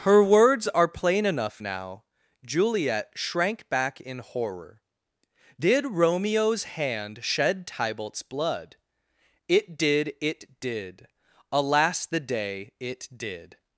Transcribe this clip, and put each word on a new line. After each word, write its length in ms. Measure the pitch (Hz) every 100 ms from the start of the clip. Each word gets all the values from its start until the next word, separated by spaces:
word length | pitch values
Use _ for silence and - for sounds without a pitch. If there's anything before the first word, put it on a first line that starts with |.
Her 220 | 196 208
words 440 | 196 208 240 269 214
are 200 | - 170
plain 380 | - 180 196
enough 360 | 208 151 107 -
now. 460 | 104 95 92 98 _ _ _ _
Juliet 680 | 120 147 220 220 139 107 -
shrank 540 | - - 170 180 220 -
back 320 | 131 131 -
in 180 | 127 127
horror. 640 | 117 123 113 90 80 110 _ _ _ _ _ _ _ -
"Did 280 | 160 262 277
Romeo's 760 | 175 170 175 208 214 220 226
hand 640 | - - 139 110 104 107
shed 420 | - - 147 190 180
Tybalt's 560 | - 113 107 107 -
blood?" 540 | - 135 165 101 80 _ _ _ _ _ _ _ -
"It 280 | 185 214 160
did 380 | 151 147 151 -
it 400 | 151 160 - _
did. 480 | 127 113 92 92 - _ _ _ _
Alas 540 | 143 139 147 160 170 -
the 140 | 165
day, 500 | 127 117 101 98 104 _
it 300 | 123 127 -
did!" 440 | 120 113 87 87 - _